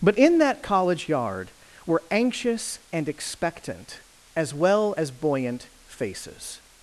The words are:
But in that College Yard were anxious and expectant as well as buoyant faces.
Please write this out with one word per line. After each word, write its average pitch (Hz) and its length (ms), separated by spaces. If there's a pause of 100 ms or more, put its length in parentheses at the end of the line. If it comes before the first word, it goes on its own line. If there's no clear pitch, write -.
But 196 160
in 320 220
that 285 240
College 185 440
Yard 104 440 (340)
were 165 240
anxious 233 720 (120)
and 160 160
expectant - 920 (340)
as 151 180
well 196 420
as 160 140
buoyant 127 600 (160)
faces. - 760 (200)